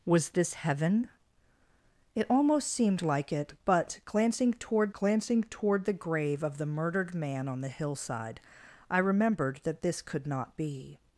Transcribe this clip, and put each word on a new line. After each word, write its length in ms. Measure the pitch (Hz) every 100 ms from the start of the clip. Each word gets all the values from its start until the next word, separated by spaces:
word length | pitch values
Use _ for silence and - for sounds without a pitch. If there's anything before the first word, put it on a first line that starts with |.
Was 240 | - 170 -
this 260 | - 170
heaven? 540 | - 165 143 160 214 247 _ _ _ _ _ _ _ _ _ _
It 120 | 214 214
almost 440 | 254 294 302 -
seemed 280 | - 220 180
like 300 | 160 143 147
it, 220 | 151 147 -
but 340 | - 175 - -
glancing 480 | - 208 226 - 247
toward 400 | 226 - 220 208
glancing 500 | - 202 220 - 233
toward 420 | 208 - 208 202 190
the 80 |
grave 500 | 185 170 160 147 143
of 140 | 156 143
the 80 | 151
murdered 480 | 151 165 185 180
man 340 | 175 147 135 135
on 140 | 127
the 60 | 135
hillside 720 | - 147 143 - 117 113 - - - - - -
I 100 | 185
remembered 600 | 190 196 226 214 135 139
that 180 | 165 160
this 200 | 175 160
could 240 | - 147 139
not 280 | 135 120 -
be. 440 | 156 139 139 143 _